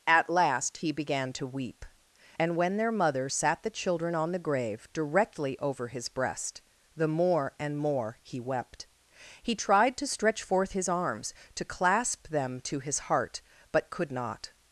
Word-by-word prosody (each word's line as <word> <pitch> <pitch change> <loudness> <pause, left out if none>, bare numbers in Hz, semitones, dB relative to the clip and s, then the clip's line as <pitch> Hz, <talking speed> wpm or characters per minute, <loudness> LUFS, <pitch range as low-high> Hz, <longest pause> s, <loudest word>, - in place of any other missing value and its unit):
At 165 0 +7
last 175 +1 +3
he 165 -3 -1
began 145 -4 -2
to 135 - -5
weep. 130 -4 -8 0.5
And 165 +1 +2
when 175 +3 +2
their 225 +1 +2
mother 150 -10 +2
sat 150 +7 +2
the 225 - -1
children 170 -5 -1
on 160 +2 0
the 185 - -2
grave, 125 -9 -2
directly 160 - +1
over 130 -4 -3
his 120 -1 -6
breast, - - -3 0.3
the 160 0 +2
more 160 -3 +2
and 145 0 -3
more 135 -6 -1
he 130 - -9
wept. 125 0 -6 0.5
He 235 -2 -1
tried 215 +5 +5
to 285 - -3
stretch 220 -4 +2
forth 190 -1 +2
his 190 -1 -1
arms, 175 0 -1 0.2
to - - -3
clasp 200 +6 +2
them 130 -5 -2
to 150 - -3
his 140 0 0
heart, - - +1 0.3
but - - +2
could 175 -6 -4
not. 120 -3 -6
155 Hz, 170 wpm, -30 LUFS, 135-185 Hz, 0.5 s, At